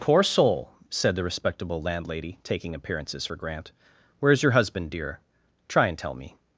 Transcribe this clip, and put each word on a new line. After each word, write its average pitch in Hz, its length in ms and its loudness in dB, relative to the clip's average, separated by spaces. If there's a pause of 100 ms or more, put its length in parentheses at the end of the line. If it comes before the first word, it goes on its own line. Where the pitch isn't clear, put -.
"Poor 165 220 6
soul!" 113 480 2 (180)
said 101 260 0
the 92 80 -2
respectable 87 560 -4
landlady, 82 640 -6
taking 87 300 -6
appearances 73 540 -8
for 82 100 -10
grant. 80 380 -10 (480)
"Where's 143 220 6
your 139 100 6
husband, 95 380 2
dear? 76 280 -8 (480)
Try 123 220 2
and 85 100 -6
tell 69 160 -8
me." 65 240 -16 (180)